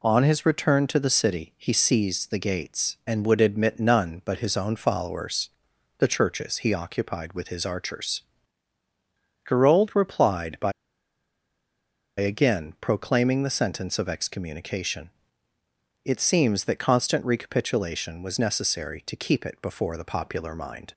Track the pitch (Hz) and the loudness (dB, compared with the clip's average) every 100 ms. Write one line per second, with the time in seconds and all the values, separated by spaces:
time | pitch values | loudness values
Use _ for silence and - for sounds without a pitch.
0 | 113 113 143 151 160 147 - 139 139 147 | 6 6 6 4 2 2 2 2 4 2
1 | 135 - 107 87 82 _ - 117 - 120 | 2 2 2 0 -8 _ -2 0 2 2
2 | 98 87 - 104 101 92 73 - - - | 2 -4 -4 -4 -2 -2 -4 -6 -6 -6
3 | - 110 104 107 107 104 107 - 113 117 | -4 -2 2 6 6 4 0 2 4 4
4 | 90 85 - 95 110 - 98 110 - 98 | 2 -6 -6 -4 -2 -2 -2 0 0 0
5 | 87 85 82 - - _ _ _ _ _ | -4 -6 -6 -6 -8 _ _ _ _ _
6 | 131 - 98 - - - 117 92 87 - | 0 2 0 0 -8 -4 -2 -2 -4 -6
7 | - 87 82 92 87 87 95 90 - - | -4 -6 -6 -8 -8 -6 -6 -6 -8 -10
8 | - - _ _ _ _ _ _ _ _ | -8 -8 _ _ _ _ _ _ _ _
9 | _ _ _ _ - 127 135 175 214 202 | _ _ _ _ 0 6 8 6 4 2
10 | 185 - 120 90 85 - 98 - _ _ | 0 4 2 2 -6 -2 -4 -4 _ _
11 | _ _ _ _ _ _ _ _ _ _ | _ _ _ _ _ _ _ _ _ _
12 | _ - 101 104 135 92 78 - - 104 | _ -2 -2 2 2 2 -6 -8 -2 -2
13 | - 123 123 131 139 - 107 - 92 - | 2 2 4 2 -2 -2 -2 -2 -6 -4
14 | 90 82 - - 85 78 - 101 90 82 | -4 -4 -6 -6 -8 -8 -6 -6 -4 -8
15 | 78 _ _ _ _ _ _ _ _ _ | -12 _ _ _ _ _ _ _ _ _
16 | 135 127 - 180 127 101 - 104 - 123 | -4 -2 2 4 4 2 -2 -2 2 2
17 | - 208 127 117 - 123 - 117 87 78 | 2 -2 0 -2 0 -2 0 -2 -2 -6
18 | - 82 92 92 110 - - - 76 78 | -8 -8 -6 -2 0 0 -2 -4 -6 -10
19 | - - - 147 - - - - 92 82 | -12 -12 -2 -2 -2 -8 -10 -4 -4 -4
20 | 80 87 80 87 82 80 69 60 - | -6 -6 -4 -6 -8 -8 -10 -12 -18